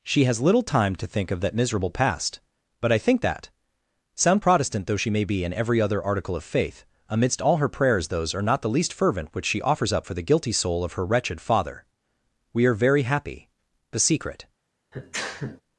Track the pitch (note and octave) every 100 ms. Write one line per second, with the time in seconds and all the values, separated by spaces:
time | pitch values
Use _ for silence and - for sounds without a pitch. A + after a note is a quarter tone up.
0 | - D3 B2+ A2+ C#3+ A#3 A#3 C3 G2+ F#2
1 | F2+ G#2 F#2 F2+ F#2 A2 B2 A2 F2+ -
2 | C3 D#2 - - _ _ _ _ A#2 A2
3 | - B3+ F#2 D2+ - _ _ _ _ _
4 | _ - E3+ G3+ F3+ F3+ C3+ G#2+ F2+ G2+
5 | A2+ G#2+ G#2 G2+ F2 F#2+ A#2 A#2 G#2 G#2
6 | G2 G2 F#2 E2+ - C#3 D#2+ - _ _
7 | _ A2 B2 - C#3 E3 C#3+ - C3+ G#2
8 | E2+ F2 D#2+ F#2+ G#2 C3+ A2+ C3 F3+ -
9 | F#3+ F#2+ D2 - - G#2 - D3+ A2 F#2
10 | - F2+ E2+ D#3 B2+ G2+ F#2 E2+ F2 -
11 | F2+ A#2+ - - - A2 D#2+ C2 _ _
12 | _ _ _ _ _ A#2 B2 G#2+ B2 C#3+
13 | A#2+ C#3+ - C2 _ _ _ _ _ A2+
14 | - D3+ - - - _ _ _ _ -
15 | - - - - C3 - _